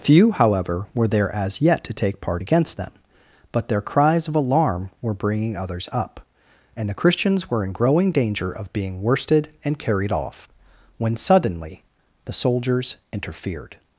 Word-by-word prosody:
Few, 175 Hz, +10 st, +7 dB
however, 100 Hz, -, +1 dB
were 115 Hz, -2 st, +2 dB
there 105 Hz, -2 st, +1 dB
as 100 Hz, +1 st, -3 dB
yet 165 Hz, +2 st, +4 dB
to 115 Hz, -, -1 dB
take 100 Hz, -3 st, -2 dB
part 85 Hz, +1 st, -4 dB
against 160 Hz, -, +2 dB
them, -, -, -9 dB, 0.6 s
but 120 Hz, -, -2 dB
their 105 Hz, -3 st, 0 dB
cries 155 Hz, +7 st, +2 dB
of 155 Hz, -, -5 dB
alarm 130 Hz, -, +1 dB
were 115 Hz, -3 st, -3 dB
bringing 105 Hz, +1 st, -3 dB
others 90 Hz, -1 st, -6 dB
up, -, -, -5 dB, 0.5 s
and 110 Hz, -2 st, -5 dB
the 100 Hz, -, -5 dB
Christians 180 Hz, -, +2 dB
were 115 Hz, -4 st, -1 dB
in 95 Hz, 0 st, -6 dB
growing 145 Hz, -, +3 dB
danger 105 Hz, -, -1 dB
of 100 Hz, -2 st, -11 dB
being 95 Hz, -3 st, -5 dB
worsted 150 Hz, +6 st, +2 dB, 0.2 s
and 145 Hz, +1 st, -2 dB
carried 105 Hz, -6 st, -1 dB
off, -, -, -5 dB, 0.5 s
when 115 Hz, 0 st, -1 dB
suddenly 90 Hz, -, +2 dB, 0.4 s
the -, -, -8 dB
soldiers 125 Hz, 0 st, 0 dB, 0.2 s
interfered. -, -, -9 dB
115 Hz, 165 wpm, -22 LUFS, 100-150 Hz, 0.6 s, Few